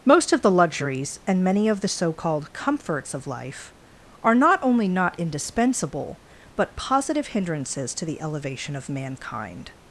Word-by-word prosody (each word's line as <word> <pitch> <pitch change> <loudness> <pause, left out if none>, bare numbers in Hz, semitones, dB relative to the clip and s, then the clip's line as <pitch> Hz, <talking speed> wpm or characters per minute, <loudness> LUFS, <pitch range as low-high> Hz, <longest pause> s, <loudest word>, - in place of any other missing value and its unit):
Most 320 +5 +7
of 325 - +4
the 215 - +6
luxuries, 145 -7 +2
and 185 -2 +3
many 200 +3 +3
of 215 -3 +1
the 200 - 0
so 175 -2 0
called 160 -2 -4
comforts 280 +1 -3
of - - -9
life, - - -10 0.5
are 225 - +6
not 320 +10 +7
only 240 -5 +4
not 180 -2 +1
indispensable, 200 - -2 0.3
but - - -1
positive 275 +3 0
hindrances 150 - -4
to 180 - -4
the 155 -3 -6
elevation 145 -2 -6
of 135 0 -10
mankind. 135 -2 -9
180 Hz, 160 wpm, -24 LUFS, 150-240 Hz, 0.5 s, Most